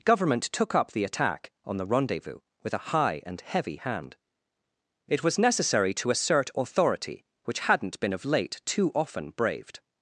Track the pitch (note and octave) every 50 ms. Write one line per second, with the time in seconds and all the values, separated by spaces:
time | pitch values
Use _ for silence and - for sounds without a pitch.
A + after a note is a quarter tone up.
0 | _ - A#3 F#3 F#3+ D#3 B2+ A#2 - - - - - - - E3 A#2 - - A2+
1 | G2 F#2 - - D3 G#2+ D#2+ - - - _ _ _ - G2+ F#2+ F#2 F#2+ A#2 C3+
2 | C#3 A#2+ G2 D#2 - - B1 A#1+ _ _ _ _ _ A2 - G2+ - - - D#3+
3 | C#3+ A2 D#2+ D2 - F2+ F2+ - - - - F#3 - - D2+ - - B2+ A#2 F2+
4 | C#2+ B1+ - _ _ _ _ _ _ _ _ _ _ _ _ _ _ _ _ _
5 | _ - D3+ C#3 - E3 - - G#3+ B3 A#3+ - F3 - - A2 G2 F#2+ G2 -
6 | - A#2+ A#2 - - - D#3+ C#3+ C3 - - C3+ B2+ - - - F3 C#3 G2 -
7 | - - - - _ _ _ _ _ - A#2 - - - G#3 D#3+ - F#2 - -
8 | - G#2 F#2+ F2+ - C3+ D3+ B2+ F2+ - - - _ - - - G3 D#3+ - D3+
9 | D#3+ - - F#2 D2+ D2 - - A#2 G#2 D#2 A#1+ - - - - _ _ _ _